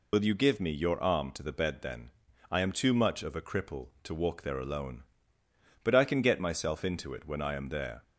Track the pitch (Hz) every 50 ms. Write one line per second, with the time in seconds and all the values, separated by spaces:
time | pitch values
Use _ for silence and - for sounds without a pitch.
0 | _ _ 107 104 104 107 107 98 131 139 123 - 92 80 76 71 80 85 85 -
1 | - 92 87 80 69 67 67 - 65 76 69 - 82 78 69 - - 67 62 60
2 | 58 58 _ _ _ _ - _ - - - 92 92 95 92 - - 131 123 120
3 | 117 98 80 - - 78 67 82 - - - 98 - - 76 67 62 - _ _
4 | _ - 82 80 85 85 - - - 73 69 65 64 69 73 73 69 65 62 62
5 | 67 _ _ _ _ _ _ _ _ _ _ _ _ _ _ _ _ 117 120 127
6 | 139 139 147 135 120 123 107 - 92 87 82 - - 82 78 - - 92 90 80
7 | - 71 64 - - 76 73 73 73 73 71 69 69 65 78 73 67 60 57 55
8 | _ _ _